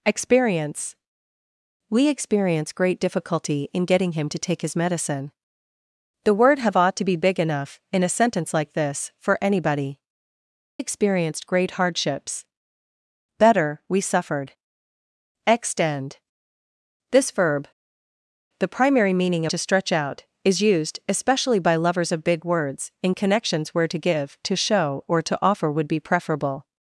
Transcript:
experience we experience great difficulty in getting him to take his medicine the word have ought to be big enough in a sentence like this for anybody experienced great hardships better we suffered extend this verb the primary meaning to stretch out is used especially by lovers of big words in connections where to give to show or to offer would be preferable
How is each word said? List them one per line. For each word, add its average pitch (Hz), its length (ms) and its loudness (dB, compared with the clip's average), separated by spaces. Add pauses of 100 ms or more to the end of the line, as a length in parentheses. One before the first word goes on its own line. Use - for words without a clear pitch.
experience 208 920 0 (960)
we 254 160 4
experience 190 640 0
great 185 280 0
difficulty 160 720 -4
in 180 140 -2
getting 180 280 2
him 151 160 -4
to 165 100 -8
take - 240 -4
his 160 120 -6
medicine 160 560 -4 (920)
the 214 100 2
word 254 240 4
have 226 180 0
ought 185 200 4
to 202 100 -4
be 185 100 2
big 185 240 0
enough 151 400 -4 (120)
in 190 100 0
a 180 80 0
sentence 233 420 0
like 156 220 -2
this 147 460 -4
for - 240 0
anybody 151 560 -2 (760)
experienced 190 720 -2
great 185 260 0
hardships - 720 -4 (960)
better 175 500 4
we 190 140 0
suffered 151 500 -2 (960)
extend 156 720 -2 (920)
this 269 200 2
verb 147 360 0 (920)
the 185 100 -2
primary 240 460 2
meaning 180 320 0
to 165 120 -4
stretch - 320 0
out 147 340 -4 (200)
is 190 160 2
used 180 380 2 (100)
especially 247 500 0
by 165 180 2
lovers 175 340 0
of 165 120 -2
big 170 220 0
words 156 460 -4 (100)
in 185 140 0
connections 180 580 0
where 165 140 2
to 175 100 -6
give 156 460 -2
to 196 120 -2
show 165 520 0
or 165 160 2
to - 180 -4
offer 185 300 0
would 151 160 -2
be 160 140 -2
preferable 147 680 -4 (140)